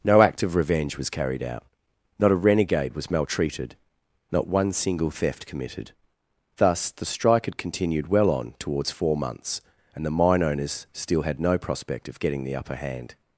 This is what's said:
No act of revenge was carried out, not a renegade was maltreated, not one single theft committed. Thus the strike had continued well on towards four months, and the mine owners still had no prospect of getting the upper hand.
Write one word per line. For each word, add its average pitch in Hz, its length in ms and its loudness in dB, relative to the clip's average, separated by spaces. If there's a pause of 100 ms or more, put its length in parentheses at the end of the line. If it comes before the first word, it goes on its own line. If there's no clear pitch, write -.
No 104 180 8
act 92 200 4
of 87 140 -2
revenge 78 420 0
was 67 120 -6
carried 65 340 -4
out, 60 200 -8 (540)
not 104 140 6
a 98 40 6
renegade 87 600 2
was 71 160 -8
maltreated, 76 640 -2 (560)
not 87 160 0
one 98 240 2
single 82 400 -2
theft - 340 -4
committed. 64 460 -10 (680)
Thus 90 340 2
the - 140 -10
strike 117 400 2
had - 120 -6
continued 82 500 -2
well 101 220 4
on 60 280 -4
towards 71 340 -4
four 78 280 -2
months, 65 440 -8 (340)
and 78 100 -6
the 78 60 -2
mine 87 320 4
owners 73 500 -2
still 80 300 -2
had 78 180 -4
no 90 180 2
prospect - 480 -6
of 67 120 -12
getting 71 260 -2
the 67 100 -4
upper 65 220 -8
hand. 64 380 -10 (220)